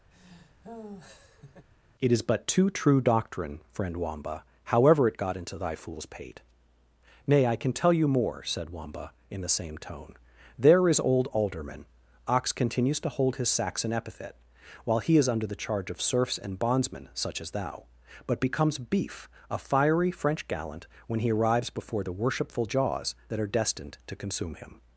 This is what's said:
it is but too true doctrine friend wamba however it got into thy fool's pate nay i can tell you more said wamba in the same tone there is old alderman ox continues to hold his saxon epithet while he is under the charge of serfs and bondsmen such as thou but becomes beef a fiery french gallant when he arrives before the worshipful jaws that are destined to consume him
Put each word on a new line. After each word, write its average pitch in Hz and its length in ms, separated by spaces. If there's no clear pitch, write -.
it 120 120
is 113 100
but - 240
too 190 240
true 143 300
doctrine 98 600
friend 90 240
wamba 78 480
however 135 440
it - 80
got 92 200
into 90 220
thy 85 160
fool's 78 320
pate - 360
nay 139 180
i 117 120
can 127 160
tell 175 200
you 160 140
more 107 380
said 82 260
wamba 76 420
in 98 100
the 90 80
same 80 300
tone 78 360
there 180 320
is 151 120
old 127 280
alderman 82 580
ox 123 240
continues 127 480
to - 80
hold 131 280
his 120 120
saxon 110 440
epithet - 460
while 117 160
he 160 160
is 131 140
under 110 160
the 101 100
charge 101 340
of 90 120
serfs - 360
and 98 200
bondsmen 117 560
such - 260
as 82 100
thou - 360
but 123 100
becomes 151 400
beef - 500
a 110 80
fiery 156 540
french 151 340
gallant 78 400
when 113 120
he 113 120
arrives 113 380
before 104 340
the 90 80
worshipful 117 540
jaws 101 500
that 110 120
are 107 80
destined 95 580
to - 80
consume 95 400
him - 280